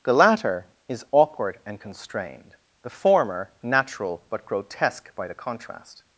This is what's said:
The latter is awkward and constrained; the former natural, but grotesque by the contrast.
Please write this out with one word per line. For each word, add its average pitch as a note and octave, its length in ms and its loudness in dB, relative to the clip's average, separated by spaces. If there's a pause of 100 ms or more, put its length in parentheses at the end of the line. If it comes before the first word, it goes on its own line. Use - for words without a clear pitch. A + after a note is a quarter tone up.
The B2+ 100 0
latter C3+ 520 4 (220)
is B2 240 -8
awkward C#3+ 520 2
and G#2 160 -12
constrained; F#2+ 760 -12 (280)
the - 80 -12
former A2+ 640 0 (100)
natural, A#2+ 680 -2
but - 160 -8
grotesque - 720 -4
by F#2+ 100 -8
the F2+ 120 -12
contrast. - 680 -14 (160)